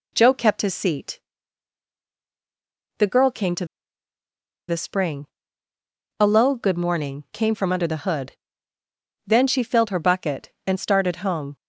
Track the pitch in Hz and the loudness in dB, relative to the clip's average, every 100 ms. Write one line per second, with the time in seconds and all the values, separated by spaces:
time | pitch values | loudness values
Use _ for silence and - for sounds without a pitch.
0 | _ - 233 262 226 - 196 - 185 143 | _ 2 4 4 0 0 -6 -2 -4 -4
1 | - - _ _ _ _ _ _ _ _ | -8 -18 _ _ _ _ _ _ _ _
2 | _ _ _ _ _ _ _ _ _ _ | _ _ _ _ _ _ _ _ _ _
3 | 202 247 262 - 185 175 170 _ _ _ | 2 4 2 0 -4 -2 -6 _ _ _
4 | _ _ _ _ _ _ - 165 - 196 | _ _ _ _ _ _ -8 -6 -4 -4
5 | 180 139 143 _ _ _ _ _ _ _ | -2 -6 -12 _ _ _ _ _ _ _
6 | _ _ 208 214 254 247 202 170 175 170 | _ _ 4 4 4 2 0 0 -2 -2
7 | 143 139 - - 220 214 185 180 165 156 | -4 -8 -14 -2 -2 0 0 0 -2 -2
8 | 196 151 131 _ _ _ _ _ _ _ | -4 -4 -6 _ _ _ _ _ _ _
9 | _ _ - 226 262 269 233 233 226 185 | _ _ 0 2 4 0 0 0 2 0
10 | 180 185 156 139 - _ - 190 - 196 | 0 0 -2 -6 -10 _ -4 -4 0 0
11 | 185 170 190 165 143 143 | 0 -2 -4 -4 -6 -10